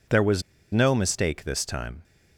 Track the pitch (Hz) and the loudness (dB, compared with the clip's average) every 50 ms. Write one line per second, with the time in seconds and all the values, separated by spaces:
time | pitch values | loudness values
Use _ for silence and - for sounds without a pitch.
0 | _ _ - 107 101 104 101 92 - _ _ _ _ _ 101 110 127 135 135 117 | _ _ 2 2 4 4 0 0 -2 _ _ _ _ _ 2 2 4 4 4 2
1 | 95 - - - 101 82 73 - - 78 67 - - - - 65 60 58 64 78 | 0 -2 -2 -2 -2 -2 -2 -4 -6 -6 -6 -6 -6 -6 -6 -8 -8 -10 -12 -14
2 | - _ _ _ _ _ _ | -18 _ _ _ _ _ _